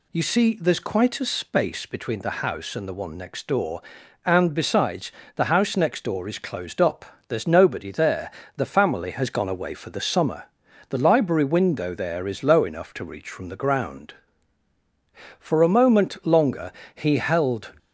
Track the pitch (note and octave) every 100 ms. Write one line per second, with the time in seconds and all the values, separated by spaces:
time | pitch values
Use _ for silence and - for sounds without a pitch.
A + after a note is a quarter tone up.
0 | _ E3 E3 A#3+ A3+ - E3+ E3+ - G#3
1 | B3 - C4 - - G#3 G2 - - -
2 | - G#2+ G2+ - B2+ D#2+ - B2 F#2+ F#2+
3 | F2+ E2+ F2+ - - C3 D#2+ E2+ - -
4 | - _ - F3 F3 D3+ D#3+ G#3 A#2+ F#2
5 | - - - - - F3 G3+ G3 D#3 -
6 | B2 F#2+ F#2+ G#2 - F#2 F2+ - F3 -
7 | - _ _ A2+ - E3+ F#3+ - G2 B2
8 | D#3+ F2 E2 - - - C3 - G3 G2
9 | F2+ A2+ C3 A#2+ G2 F#2 D#2+ D#2+ - -
10 | - F#3 D3 D#2 - _ _ - _ C3
11 | D3+ A#3+ F#3 D#3+ C#3 E3+ F#3 C3+ F2+ F2
12 | F2+ F2 F#2+ F#2+ C3+ D#3+ F#2+ D#2+ E2 -
13 | E2 D2+ - - F2+ E2+ C3+ C3+ E2+ C#2
14 | D2 - _ _ _ _ _ _ _ _
15 | _ - - - - D#3+ E3 G#3+ B3+ G#3+
16 | F#3+ - E3 D#3+ C#3+ - F2 - - -
17 | D3+ C3+ - E3 C3+ A#2 - - _